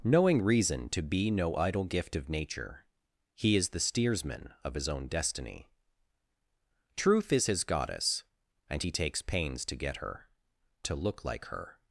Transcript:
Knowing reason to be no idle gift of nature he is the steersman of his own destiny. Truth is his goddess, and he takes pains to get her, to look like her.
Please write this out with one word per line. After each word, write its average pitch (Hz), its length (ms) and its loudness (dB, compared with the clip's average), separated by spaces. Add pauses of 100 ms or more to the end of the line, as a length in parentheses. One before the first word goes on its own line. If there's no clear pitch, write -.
Knowing 160 380 6
reason 90 480 2
to - 120 -2
be 92 280 0
no 90 260 2
idle 92 280 0
gift 87 320 -2
of 71 120 -2
nature 78 580 -6 (560)
he 107 140 6
is 92 140 2
the 87 100 -6
steersman 98 760 -2 (100)
of 65 120 -6
his 71 120 -2
own 69 200 -4
destiny. 76 600 -6 (1300)
Truth 208 380 4
is 131 140 2
his 98 160 0
goddess, - 600 -2 (460)
and 73 140 -4
he 90 100 -2
takes 78 320 -4
pains 73 420 -4
to - 120 -8
get 69 200 -6
her, - 320 -12 (560)
to 87 100 -4
look 87 300 -4
like 60 220 -6
her. - 340 -12 (100)